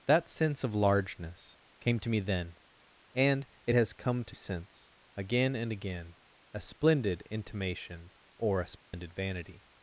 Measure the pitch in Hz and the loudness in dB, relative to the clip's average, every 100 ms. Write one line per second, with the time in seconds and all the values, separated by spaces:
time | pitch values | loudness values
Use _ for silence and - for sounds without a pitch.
0 | - 160 - - 160 143 123 104 101 101 | 4 2 2 0 0 2 0 4 6 6
1 | 95 - 85 87 - - - _ 120 120 | 2 -8 -10 -10 -20 -20 -20 _ 0 0
2 | 120 110 98 92 85 - _ _ _ _ | 0 0 2 0 -2 -12 _ _ _ _
3 | _ 127 135 139 139 - - 123 113 - | _ 2 2 2 -4 -8 2 4 4 0
4 | 127 123 117 - - 90 87 - - _ | 0 0 -4 -10 -6 -6 -6 -18 -20 _
5 | _ - 98 123 131 127 117 104 98 90 | _ -8 0 2 2 0 -4 -4 -4 -6
6 | 85 - _ _ _ 104 - - 156 151 | -8 -16 _ _ _ -10 -10 2 4 4
7 | 110 87 - 110 - 104 92 87 - 87 | 2 -2 -4 -8 -6 -4 -4 -4 -8 -14
8 | 87 _ - - 110 95 87 - _ 87 | -14 _ -20 -4 0 0 -2 -10 _ -10
9 | 85 - 95 92 85 90 - _ | -8 -6 -4 -4 -10 -16 -20 _